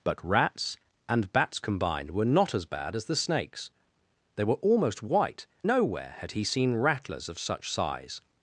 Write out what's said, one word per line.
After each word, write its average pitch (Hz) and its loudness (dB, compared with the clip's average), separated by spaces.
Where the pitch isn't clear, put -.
But 80 0
rats 104 2
and 113 2
bats - 2
combined 82 0
were 101 0
not 156 4
as 90 -2
bad 73 -6
as 113 -6
the 156 -4
snakes. - -2
They 104 -2
were 110 4
almost 196 2
white, 151 0
nowhere 120 0
had - -8
he 107 -2
seen 127 2
rattlers 131 0
of 85 -10
such - -6
size. 67 -4